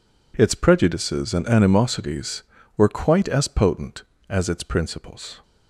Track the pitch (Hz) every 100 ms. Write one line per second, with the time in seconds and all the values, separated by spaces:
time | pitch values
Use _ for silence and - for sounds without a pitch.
0 | _ _ _ - 110 - - 175 90 82
1 | - 73 71 87 98 113 98 98 120 -
2 | 71 73 64 - _ _ _ - 104 -
3 | - 175 196 135 - - 95 76 67 -
4 | _ _ _ 95 87 85 - 92 80 -
5 | - - - - _ _